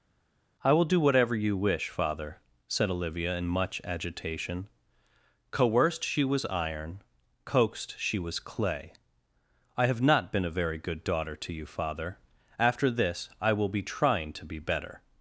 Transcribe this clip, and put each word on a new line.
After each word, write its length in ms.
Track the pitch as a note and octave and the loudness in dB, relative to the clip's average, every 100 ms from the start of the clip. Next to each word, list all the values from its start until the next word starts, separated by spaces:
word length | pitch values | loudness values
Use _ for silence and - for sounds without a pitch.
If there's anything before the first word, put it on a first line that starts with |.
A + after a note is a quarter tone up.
| _ _ _ _ _ _ | _ _ _ _ _ _
"I 80 | C3+ | 4
will 140 | D#3 E3 | 4 4
do 120 | F3+ | 4
whatever 380 | C#3+ C3 A#2 A#2 | 6 6 4 2
you 200 | G#2 G2 | 0 2
wish, 320 | G2+ E2 - | 2 2 -2
father," 520 | - D#2+ D#2 D2+ - _ _ _ | -2 -2 -2 -8 -12 _ _ _
said 220 | - G2+ | -2 0
Olivia 480 | F2+ F2 E2 E2+ F2 | 0 -2 -2 -2 -2
in 100 | F2 | 0
much 320 | F2+ F#2 - | 0 -2 -4
agitation. 840 | - E2+ F2 - E2 D#2+ - F2+ G2+ _ _ _ _ _ _ _ _ | -6 -6 -6 -6 -6 -6 -6 -6 -8 _ _ _ _ _ _ _ _
Coerced 520 | - A#2+ A#2 D#3+ E3+ | 2 4 6 4 0
she 220 | - - | -4 -2
was 220 | C3+ C#3 - | 0 0 -2
iron, 560 | F#2 D#2+ D#2 D#2 F#2+ _ _ _ _ | -2 -2 -4 -8 -10 _ _ _ _
coaxed 540 | - C3 A2 - - - | 0 2 2 0 -14 -8
she 200 | - G#2 | -4 -2
was 200 | E2+ - | -4 -8
clay. 560 | - - G2+ D2+ - - _ _ _ _ _ _ _ - | -8 -2 -2 -2 -8 -20 _ _ _ _ _ _ _ 0
"I 80 | |
have 160 | B2 A#2 | 0 4
not 320 | C3+ C#3+ F2+ | 4 4 2
been 140 | G2+ F2+ | 0 0
a 140 | E2 | 0
very 180 | E2+ D#2+ | 0 -2
good 260 | E2+ D#2+ | -6 -4
daughter 320 | G2 E2 D#2 D2+ | 0 -2 -2 -8
to 160 | - | -8
you, 140 | D#2+ D2+ | -8 -8
father; 520 | - D#2+ D#2 E2 F#2+ _ _ _ - | -4 -4 -4 -8 -8 _ _ _ 0
after 320 | A#2 - C3+ | 0 2 0
this 400 | A#2 F#2 F2 - - | 2 0 -2 -12 -2
I 140 | A2 | 0
will 160 | G#2+ G#2 | 2 2
be 140 | G#2 | 0
trying 500 | F#2+ - C#3+ G2+ D#2 | -4 0 2 2 -4
to 140 | - D#2 | -10 -10
be 120 | D#2 | -8
better." 440 | D#2 D#2 - - _ _ | -2 -2 -4 -16 _ _